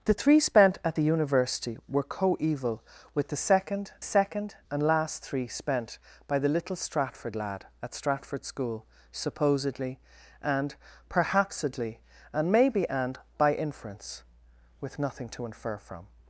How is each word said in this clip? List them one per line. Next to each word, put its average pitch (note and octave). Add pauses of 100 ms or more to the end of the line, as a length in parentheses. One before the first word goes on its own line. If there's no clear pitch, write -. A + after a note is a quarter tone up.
The G#3+
three D4
spent G3
at E3
the D#3
university C#3 (120)
were C3+
coeval D3 (300)
with C#3+
the C#3+
second G3 (120)
second G#3 (140)
and D3
last D#3
three B2+
spent B2 (300)
by C#3+
the C#3
little E3
Stratford B2+
lad G2+ (160)
at -
Stratford -
school A#2 (280)
supposedly, C3+ (420)
and C#3+ (340)
perhapsedly, D3 (320)
and D#3
maybe, A3
and C3 (180)
by D3
inference, - (560)
with C#3
nothing C3+
to A#2+
infer A2
from. F#2 (240)